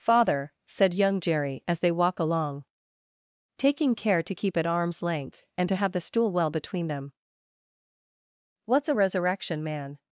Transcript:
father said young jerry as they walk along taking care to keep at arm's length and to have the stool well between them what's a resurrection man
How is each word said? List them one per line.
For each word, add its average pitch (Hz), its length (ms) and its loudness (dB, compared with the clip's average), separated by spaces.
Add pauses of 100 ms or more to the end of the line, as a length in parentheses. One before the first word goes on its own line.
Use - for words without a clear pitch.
father 196 500 2 (140)
said 185 300 2
young 196 240 2
jerry 147 480 -2
as 170 140 -2
they 175 100 4
walk 175 300 0
along 156 420 -2 (960)
taking 277 400 2
care 180 260 2
to 196 100 -6
keep 190 240 -2
at 165 120 0
arm's 170 340 -2
length 156 460 -6 (100)
and 180 100 0
to 190 80 0
have 190 160 0
the 180 80 -2
stool 220 320 0
well 170 200 0
between 165 340 -4
them 143 280 -6 (1500)
what's 277 220 0
a 302 60 0
resurrection 185 720 0
man 143 340 -8 (220)